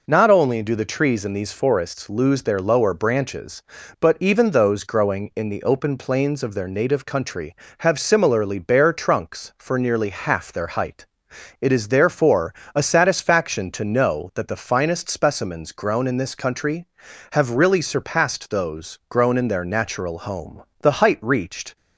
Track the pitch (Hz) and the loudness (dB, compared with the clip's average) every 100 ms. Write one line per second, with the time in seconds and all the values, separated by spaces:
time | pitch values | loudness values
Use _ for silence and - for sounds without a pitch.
0 | - 156 220 196 139 113 107 110 107 - | 2 4 6 6 4 0 -2 -2 -2 0
1 | 151 113 101 98 104 - 135 104 85 - | 0 0 -2 -4 -6 -2 0 2 0 -8
2 | - 104 135 139 117 98 95 123 104 85 | -8 0 0 0 0 -2 2 2 2 0
3 | 110 131 135 73 - - _ - - - | 0 0 -2 -8 -12 -18 _ -20 -20 2
4 | 160 160 185 208 226 139 101 101 - 110 | 2 4 2 2 4 4 4 2 -2 0
5 | 104 98 104 - 107 101 - 131 147 135 | 0 -2 -6 -6 -6 -4 -2 0 -2 -4
6 | - 131 143 147 117 101 92 98 127 139 | -2 -2 -2 -2 -6 -6 -6 -4 -2 -2
7 | - 139 131 92 78 _ - _ 165 156 | -4 -6 -6 -8 -10 _ -20 _ -2 0
8 | - 214 175 113 101 98 87 127 156 160 | 2 4 4 2 0 -4 2 4 4 2
9 | - 135 - - - _ - 127 123 117 | 0 0 -2 -16 -18 _ -4 -2 0 0
10 | 104 92 156 101 - 92 85 - 85 - | -2 -4 -2 -2 -2 -8 -6 -4 -4 -8
11 | - _ _ - - _ 131 131 104 131 | -20 _ _ -20 -20 _ 2 2 2 2
12 | 170 - 156 101 85 - - 147 - 170 | 2 4 2 4 0 -8 -6 -4 2 4
13 | 180 180 - 170 160 - 92 - 107 117 | 4 2 2 2 0 -6 -6 -6 -2 2
14 | 123 76 87 - - 95 - 123 156 170 | 0 0 -6 -8 -6 -8 -2 0 0 -2
15 | - - 151 - 101 85 80 - 104 113 | -6 0 0 0 -6 -6 -12 -6 -2 -2
16 | 131 127 131 - 131 123 147 165 - _ | -2 -2 -4 -4 -6 -4 -4 -6 -10 _
17 | - - - 151 127 120 180 190 - 139 | -20 -20 -4 0 2 4 4 2 0 -4
18 | - 160 147 - - 101 85 80 85 - | -2 -2 -2 -4 -4 -4 -4 -6 -12 -20
19 | _ 120 123 123 123 95 90 107 110 - | _ 2 2 2 0 -2 -2 -2 -4 -6
20 | 90 82 - 92 76 - - _ 147 139 | -8 -8 -8 -8 -10 -18 -20 _ 0 4
21 | 214 - 110 131 85 - - _ _ | 2 2 0 -2 -2 -12 -16 _ _